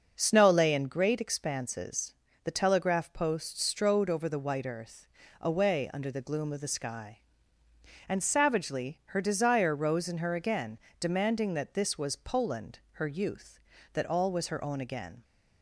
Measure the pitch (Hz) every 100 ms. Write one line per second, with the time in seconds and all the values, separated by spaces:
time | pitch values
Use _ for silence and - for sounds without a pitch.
0 | _ - - 220 202 170 160 143 139 160
1 | 190 240 226 - 160 135 123 - 90 -
2 | - _ _ _ - - 190 185 180 170
3 | 160 - 160 160 - - - - 208 208
4 | 190 160 160 147 139 135 131 117 113 -
5 | _ _ - - 170 165 202 165 123 143
6 | 135 131 127 151 151 143 143 - 120 113
7 | 104 107 _ _ _ _ _ _ - -
8 | - 190 - 294 294 226 - 135 127 160
9 | - 196 196 196 240 240 175 143 151 165
10 | 175 170 170 175 220 208 113 110 - _
11 | - 185 208 226 208 160 - - 202 -
12 | 143 - - 254 226 113 - - _ -
13 | 156 147 196 - - - _ - - -
14 | - 170 190 175 160 160 147 139 127 127
15 | 90 117 _ _ _ _